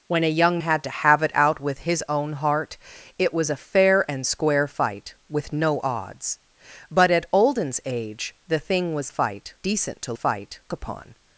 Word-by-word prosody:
When 165 -1 +1
a 160 0 +1
young 170 0 +4
had 160 -2 0
to - - -6
have 150 0 +5
it 155 - +2
out 150 +1 +4
with 140 -1 -4
his 170 +1 -1
own 150 +1 -2
heart, 150 +1 -1 0.4
it 185 - +1
was 165 -2 0
a 150 - -2
fair 190 +3 +4
and 130 -3 -4
square 145 -2 +2
fight, 100 -7 -4
with 150 0 -5
no 150 -2 0
odds. 115 -8 -4 0.5
But 180 +2 +6
at 170 -1 +3
Olden's 195 - +3
age, 115 -3 -6
the 160 -2 0
thing 175 +1 -1
was 145 -1 -5
fight 105 -7 -4
decent 200 +1 -2
to 120 - -5
fight 100 -3 -4
upon. - - -10
155 Hz, 180 wpm, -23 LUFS, 140-170 Hz, 0.5 s, But